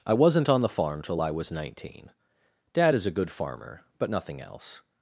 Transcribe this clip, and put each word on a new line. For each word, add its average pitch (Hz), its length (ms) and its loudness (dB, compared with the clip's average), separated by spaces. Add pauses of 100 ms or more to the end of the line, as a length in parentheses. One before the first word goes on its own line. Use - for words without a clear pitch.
I 110 80 2
wasn't 147 360 4
on 131 120 6
the 113 80 2
farm 76 320 -2
till 82 200 -4
I 80 100 0
was 80 200 -6
nineteen. - 600 -10 (640)
Dad 165 220 4
is 104 120 0
a 98 60 2
good 87 200 -2
farmer, 60 520 -10 (140)
but - 140 -4
nothing 82 300 -6
else. - 420 -16 (200)